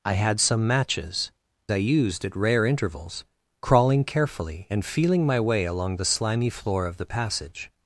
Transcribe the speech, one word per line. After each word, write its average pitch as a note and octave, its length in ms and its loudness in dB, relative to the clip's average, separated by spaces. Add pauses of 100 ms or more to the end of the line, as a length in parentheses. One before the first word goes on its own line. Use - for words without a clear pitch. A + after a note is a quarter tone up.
I G2+ 100 -2
had G#2+ 280 2
some A2+ 260 2
matches, A2+ 680 -2 (380)
I G#2 60 2
used G#2 500 0
at F#2+ 100 -6
rare A2 300 2
intervals, F2+ 580 -4 (380)
crawling C3+ 420 4
carefully F2+ 640 -4
and G2+ 160 -2
feeling E3+ 400 2
my C3 160 2
way A2 240 2
along F2+ 320 -2
the F#2 80 -4
slimy A#2 460 0
floor F#2+ 340 -2
of F2 140 -6
the F#2+ 80 -6
passage. - 680 -8 (140)